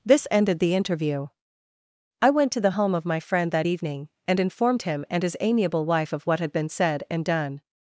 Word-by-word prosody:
This 275 +4 +6
ended 210 -5 +3
the 180 0 +2
interview. 155 -7 -1 0.9
I 245 - +8
went 285 -2 +3
to 245 - -2
the 200 -1 +4
home 200 -1 +1
of 170 0 -2
my 160 -1 -1
friend 175 0 -1
that 160 +1 +1
evening, 155 -4 -4 0.2
and 185 +1 +2
informed 240 +5 +1
him 150 -5 -4
and 175 +1 -1
his 175 - -2
amiable 185 -8 +1
wife 160 -2 0
of 150 0 -6
what 165 -1 +1
had 160 -3 -3
been 155 -2 -2
said 160 -5 0
and 165 -1 -3
done. 150 -4 -2
175 Hz, 215 wpm, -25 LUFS, 160-195 Hz, 0.9 s, I